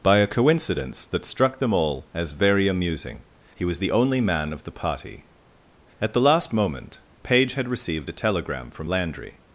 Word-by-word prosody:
By 100 +1 +7
a 105 0 +5
coincidence 155 +9 +1
that - - -4
struck 130 0 +1
them 125 -6 +1
all 75 -7 -1
as 85 -2 -4
very 100 +6 +3
amusing, 90 -5 -2 0.3
he - - -8
was 90 -1 -1
the 95 - -1
only 130 +2 +3
man 85 -9 0
of 75 - -9
the - - -11
party. - - -6 0.7
At 110 +1 -1
the 120 - +3
last 150 +5 +5
moment 100 - -2 0.2
Page 125 0 +4
had 130 -2 -3
received 85 - -3
a - - -7
telegram 65 -2 -3
from 80 +1 -9
Landry. 90 -3 -4
100 Hz, 180 wpm, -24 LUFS, 80-125 Hz, 0.7 s, By